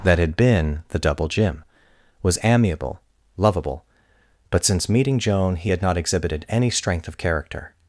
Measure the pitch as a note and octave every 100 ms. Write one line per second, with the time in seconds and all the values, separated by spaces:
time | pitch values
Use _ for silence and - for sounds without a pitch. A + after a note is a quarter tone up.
0 | F#2+ F2 E2 D#2+ B2 G#2 D#2 D2+ - E2
1 | D#2+ D2 D#2+ - G#2 D2 - _ _ _
2 | _ _ F#2 E2+ A2 A#2+ G#2+ D2+ C2 -
3 | _ _ _ - F2+ F2+ D2 C2 _ _
4 | _ _ _ _ _ F2 - F#2 - A2+
5 | C3+ C3 A2 G2 F#2 F2 G2+ F2+ F#2+ F2
6 | E2 F#2 D#2+ D2+ - A2+ B2 - - E2+
7 | - - F2 D#2 - C#2+ - _